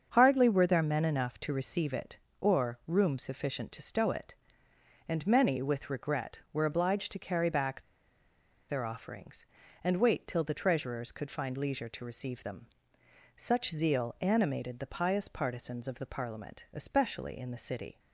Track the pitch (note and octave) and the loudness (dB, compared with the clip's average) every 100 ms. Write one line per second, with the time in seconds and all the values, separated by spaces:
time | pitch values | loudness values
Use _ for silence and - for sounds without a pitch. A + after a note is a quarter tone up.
0 | _ - C4 C4+ B3 F#3 F3+ E3+ D#3 D3+ | _ 8 8 8 6 6 6 4 4 2
1 | D#3+ C#3+ B2 - - C3+ C3+ - D3+ C3 | 2 2 0 -4 -4 -2 0 0 0 -2
2 | - - _ _ G#3 D#3+ B2 A#2+ - F3 | -6 -20 _ _ 2 4 2 -4 -2 2
3 | F#3+ C3+ - C3+ C#3 - D3 - - - | 2 2 -2 -2 -4 -4 -8 -4 -2 0
4 | A3 - - - _ _ _ _ _ _ | 0 -2 -8 -20 _ _ _ _ _ _
5 | - E3 D3 A#3+ A3 C3 C3+ C#3+ - C3+ | -6 -2 4 4 4 2 0 -2 -2 -6
6 | - C#3 - - _ D3+ D#3 D#3+ F3+ G3+ | -2 -2 -4 -14 _ -2 0 2 0 0
7 | - F#3+ - F3 E3+ D3+ C3+ - _ _ | -2 -8 -2 0 2 0 -2 -6 _ _
8 | _ _ _ _ _ _ _ C#3 A2+ A2+ | _ _ _ _ _ _ _ -4 -4 -6
9 | - G#2+ - - - _ - - F3+ F3+ | -12 -14 -10 -12 -12 _ -20 -6 -2 2
10 | A#3 F3+ - E3+ D#3 D3 F#3+ E3 B2+ A#2+ | 2 2 -2 -2 -2 -2 0 0 -2 -6
11 | A#2+ - C#3+ - C3+ C3 C#3+ C3 A#2 - | -8 -8 -8 -6 -6 -4 -4 -4 -8 -8
12 | A#2+ - C3+ B2 G#2 G2 A#2+ _ _ _ | -8 -6 -6 -6 -8 -10 -16 _ _ _
13 | _ - - - - A#3+ - D#3 D#3+ C3 | _ -20 -20 -6 0 0 0 0 2 2
14 | A#2+ - F3+ A3+ F3 B2+ B2 A#2+ C3 - | 0 -2 2 2 2 0 -6 -8 -10 -4
15 | F3 G3+ G3 - C3+ A#2+ - A#2+ B2 B2+ | 0 0 -2 -4 -4 -2 -6 -6 -6 -8
16 | C3+ - A#2+ A2 G2+ - - D3+ - C#4 | -8 -6 -6 -6 -12 -14 -12 -8 0 2
17 | C4 - - - B2 B2 - B2+ D#2 - | 0 -4 -8 -8 -8 -4 -4 -4 -8 -14
18 | _ | _